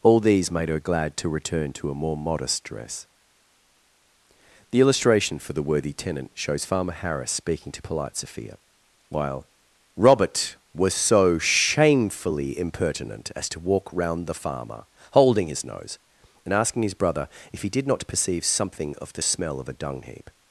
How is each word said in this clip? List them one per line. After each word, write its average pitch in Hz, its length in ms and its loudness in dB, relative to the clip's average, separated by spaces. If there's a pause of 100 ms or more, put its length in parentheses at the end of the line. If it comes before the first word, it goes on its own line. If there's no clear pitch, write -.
all 113 160 8
these 101 320 4
made 82 180 0
her 80 100 0
glad 78 380 -2
to 87 120 -4
return 76 440 -4
to 73 180 -6
a 69 40 -6
more 78 220 -4
modest 76 460 -4
dress. - 440 -12 (1600)
The 120 100 6
illustration 117 560 4
for - 160 -10
the 73 100 -2
Worthy 73 300 -2
Tenant 71 400 -8
shows - 320 -4
Farmer 90 280 -2
Harris 78 380 -6
speaking - 440 -6
to - 80 -14
polite 76 360 -6
Sophia, 52 400 -12 (520)
while 69 400 -4 (480)
"Robert 110 600 4 (160)
was 92 220 2
so 92 440 4
shamefully 92 1160 2
impertinent 73 800 -6
as - 140 -8
to - 100 -10
walk 92 320 0
round 85 360 -2
the 82 80 -6
farmer, 58 500 -10 (280)
holding 120 360 6
his 69 160 -8
nose, 50 340 -12 (460)
and 90 80 -2
asking 113 300 0
his 98 120 -2
brother 76 320 0 (240)
if - 120 -12
he 101 60 -4
did 135 180 -2
not - 200 -2
perceive 87 380 -4
something 82 520 -4
of - 180 -14
the - 80 -8
smell 78 380 -4
of 65 100 -10
a - 40 -10
dung 69 300 -8
heap. - 260 -18 (220)